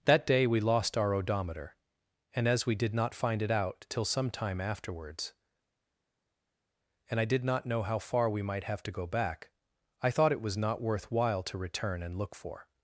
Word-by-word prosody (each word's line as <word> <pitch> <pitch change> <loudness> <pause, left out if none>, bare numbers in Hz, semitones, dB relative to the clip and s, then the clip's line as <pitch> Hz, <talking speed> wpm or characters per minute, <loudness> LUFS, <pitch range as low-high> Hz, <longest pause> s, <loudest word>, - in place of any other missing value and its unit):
That 150 +1 +8
day 130 -2 +6
we 115 -1 +4
lost 115 0 +3
our 105 -2 +3
odometer, 95 -4 -2 0.6
and 120 -1 +1
as 120 0 +4
we 120 - +3
did 110 +1 0
not 115 +1 0
find 110 -3 0
it 105 - 0
out 100 -4 0
till 115 -3 -2
some 130 +2 +1
time 105 -4 -4
afterwards, 90 -6 -6 1.8
and 115 - 0
I - - +4
did 130 +3 +1
not 130 0 0
know 115 -2 0
how 110 +1 -1
far 120 +3 +2
we 105 -1 -2
might 100 -1 -3
have 105 +1 -4
to - - -6
go 90 - -5
back, 85 - -3 0.5
I 125 - +3
thought 155 +5 +5
it 140 - 0
was 105 -3 -3
not 110 +3 -1
worth 105 -5 -2
while 115 -5 +2
to 95 - -5
return 90 0 -4
and 85 +2 -7
look 105 - -5
for. - - -12
110 Hz, 200 wpm, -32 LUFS, 100-120 Hz, 1.8 s, That